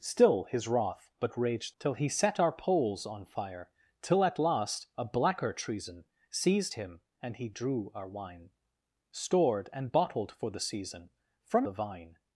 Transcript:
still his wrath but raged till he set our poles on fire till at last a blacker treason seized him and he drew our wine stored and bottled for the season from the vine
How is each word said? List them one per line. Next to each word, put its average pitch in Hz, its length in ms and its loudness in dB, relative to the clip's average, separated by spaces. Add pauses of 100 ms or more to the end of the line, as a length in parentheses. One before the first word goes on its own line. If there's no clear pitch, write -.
still 151 420 6
his 113 220 -4
wrath 113 520 0
but - 180 -2
raged 120 400 -2
till 139 160 -2
he 139 160 0
set - 280 0
our 170 140 4
poles 123 540 0
on 104 180 -8
fire 92 480 -8 (300)
till 190 240 4
at - 120 0
last 143 500 0 (100)
a 120 80 -4
blacker 123 480 0
treason 90 500 -8 (260)
seized 190 440 2
him 92 280 -8 (220)
and 120 140 -8
he 120 120 -4
drew 117 460 -2
our 95 140 -8
wine 90 420 -12 (600)
stored 123 600 2
and 135 200 -6
bottled 147 400 0
for 113 180 -6
the 101 80 -10
season 90 520 -8 (340)
from 247 200 2
the - 80 0
vine 85 480 -8 (180)